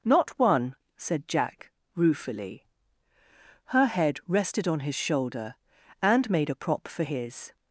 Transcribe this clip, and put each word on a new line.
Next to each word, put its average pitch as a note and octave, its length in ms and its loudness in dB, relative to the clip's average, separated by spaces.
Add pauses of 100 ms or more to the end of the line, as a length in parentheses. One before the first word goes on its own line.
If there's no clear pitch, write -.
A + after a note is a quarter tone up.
"Not C#4 360 4
one," C3 360 4 (200)
said - 320 -6
Jack, - 460 -4 (200)
ruefully. C3 720 -2 (1080)
Her C4 120 6
head D#3+ 320 0 (100)
rested F#3 380 -2
on D#3+ 140 0
his C#3 140 -6
shoulder, B2+ 600 -4 (460)
and A3+ 280 2
made D#3 200 2
a C3+ 60 -2
prop - 320 -4
for - 160 -6
his. C3 500 -6 (200)